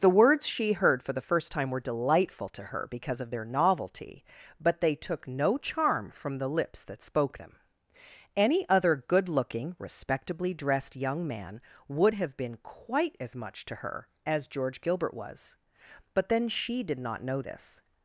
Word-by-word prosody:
The 190 - +9
words 245 +11 +8
she 215 -2 +2
heard 130 -9 +4
for 135 - -3
the 130 - -3
first 170 +4 +1
time 135 -4 -1
were 130 0 -2
delightful 130 +10 +1
to - - -8
her - - -5
because 120 +1 -5
of 125 - -7
their 115 -2 -5
novelty, 160 +11 +1 0.3
but 170 +1 +2
they 160 -3 +4
took 155 0 -5
no 145 - +1
charm 315 +1 +1
from 140 -4 -7
the 135 -1 -2
lips 160 +3 -1
that - - -12
spoke - - +1
them. - - -17 0.8
Any 300 - +4
other 185 -4 +6
good 180 +8 +2
looking, 140 +1 -2
respectably 180 +8 -1
dressed 140 -3 0
young 135 +6 -2
man 110 -3 -8 0.3
would 190 +10 +5
have 175 -10 -4
been 120 -4 -6
quite 285 - -2
as 125 0 -6
much 110 -5 -8
to - - -6
her - - -8 0.2
as 155 -4 0
George 130 -1 -4
Gilbert 180 +2 0
was. - - -3 0.6
But 190 -1 +1
then 230 +1 +3
she 240 +2 0
did 150 - -3
not 115 -2 -6
know 130 +1 -2
this. 135 - -5
150 Hz, 180 wpm, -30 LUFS, 130-185 Hz, 0.8 s, The